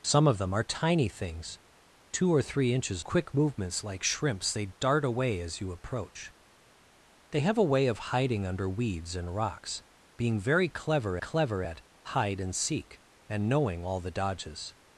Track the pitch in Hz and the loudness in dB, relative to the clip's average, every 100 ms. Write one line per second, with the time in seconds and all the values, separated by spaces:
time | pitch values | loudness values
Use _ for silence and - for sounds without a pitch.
0 | - 147 156 104 95 98 117 - 160 175 | 4 6 6 4 0 0 -2 0 2 4
1 | 110 - 90 82 - - - - - - | 2 -2 -8 -8 -10 -14 -20 -20 -20 -20
2 | - - 185 156 - 143 127 127 - 90 | -10 0 4 4 2 0 2 2 0 -6
3 | - 180 - 135 151 135 90 - 107 95 | 0 0 0 2 2 0 -4 -4 -6 -2
4 | - - 151 98 - 110 101 - 131 151 | -2 0 -2 -2 -4 -4 -6 -2 2 2
5 | 143 117 131 95 85 - 95 87 - 127 | 2 0 0 -2 -4 -6 -6 -8 -6 -6
6 | 90 - - - - - - - - - | -6 -12 -18 -20 -20 -20 -20 -20 -20 -20
7 | - - - 151 156 226 180 135 135 107 | -20 -20 -4 0 2 4 4 6 4 0
8 | - 123 131 107 95 95 95 95 120 87 | 0 0 2 0 0 -2 -2 0 -2 -2
9 | 82 87 87 95 107 87 - - - - | -4 -6 -4 -2 -4 -4 -10 -12 -12 -20
10 | - - 117 110 104 165 185 - - 151 | -20 -2 0 2 2 2 2 -2 0 0
11 | 104 90 - 160 147 98 87 82 - - | 0 -4 -2 0 0 0 -4 -8 -16 -20
12 | - 139 104 98 95 92 - 143 - - | -4 0 0 0 -4 -2 -2 -2 -6 -20
13 | - _ - 104 104 139 127 85 87 92 | -20 _ -6 -2 2 2 2 -2 -2 -4
14 | 90 85 98 92 80 73 - - _ | -4 -2 -2 -2 -8 -12 -14 -16 _